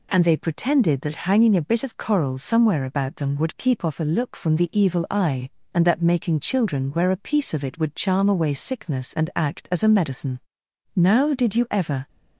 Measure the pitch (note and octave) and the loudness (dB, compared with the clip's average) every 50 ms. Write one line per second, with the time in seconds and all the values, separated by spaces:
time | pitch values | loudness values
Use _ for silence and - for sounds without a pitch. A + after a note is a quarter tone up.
0 | _ - - F3+ E3 E3+ D#3+ D3+ - E3 D#3 - - B3+ D4+ C#4+ G#3+ E3+ C#3+ C3 | _ 0 0 2 4 4 2 2 0 -4 -4 -4 -2 0 2 2 2 2 0 0
1 | - D3+ D#3 - - F3+ G3 G#3+ A#3 A3+ G3+ F3+ D3 - A3+ A#3 - B3 _ - | -2 -6 -6 -4 -2 0 2 4 4 4 4 2 0 -2 -2 -2 -2 -8 _ -10
2 | - - G#3+ F#3 D3 C3 C3 C3 - - A3+ A#3 A#3 A3 F3+ C#3+ C3+ C3 - C#3+ | -4 -2 0 0 0 0 -2 -4 -2 0 2 2 2 2 2 0 -2 -2 -2 -4
3 | C3+ C3 - - C#3+ C#3 C#3+ C#3 D#3 E3 - - - B3+ B3 - - E3 - - | -4 -4 -4 -4 -4 -4 -2 -2 -2 -4 -4 -4 -2 -2 -2 0 -2 -4 -4 -2
4 | D#3+ D3+ D#3+ G#3+ B3+ _ - - - E3 D#3 D#3 F3 - - G#3 G3+ F#3 E3+ F3 | -2 -2 0 -2 -2 _ -8 -4 -2 0 2 2 0 0 2 2 2 2 2 0
5 | E3+ - - G#3 F#3+ D#3 C3+ B2+ B2+ - _ - - _ - E3+ E3 F3 E3+ - | -2 0 -2 0 0 0 0 -2 -6 -8 _ -20 -20 _ 0 2 2 2 2 2
6 | E3 E3+ F3 E3+ - F3 D#3+ D3 - - - C4 A#3+ G3+ - C3+ C3 C#3 D3 E3 | 2 2 2 2 0 0 -2 0 0 -2 0 0 0 0 0 -2 -2 -2 -2 0
7 | F3+ F#3 F#3+ - _ - - D4+ C#4 - - C#3+ C#3+ C3 - - D#3+ D3 _ - | 0 0 0 -2 _ -2 -2 0 0 0 -2 -2 -4 -4 -2 -2 -4 -4 _ -4
8 | - G3 F#3 F#3+ G3 G3+ G3+ E3+ E3 D3 C#3 - - - C4 - - - C#3 C3 | -2 0 0 2 2 2 2 2 0 0 0 -2 -2 -4 -4 -6 -4 -4 -4 -4
9 | B2+ - - - D#3+ D#3 - F3 D#3+ C#3+ C#3 - _ - F#3 - - G#3+ G#3+ G3+ | -4 -4 -2 -2 -4 -2 -2 -2 -2 -2 -2 -6 _ -4 -2 0 2 4 4 2
10 | D#3+ C#3 C3 - - C3 B2+ B2+ _ _ _ _ _ _ _ _ _ _ _ F#3 | 2 -2 -4 -6 -4 -6 -6 -6 _ _ _ _ _ _ _ _ _ _ _ 2
11 | E3+ F#3 G#3 B3 C#4+ D4+ D4 - B3+ A3 - A#3 A#3+ - - G3+ E3 - C#3+ C3+ | 2 4 4 2 2 0 0 0 -2 0 0 0 -2 0 -2 -2 -2 -2 -4 -4
12 | C#3 _ _ _ _ _ _ | -6 _ _ _ _ _ _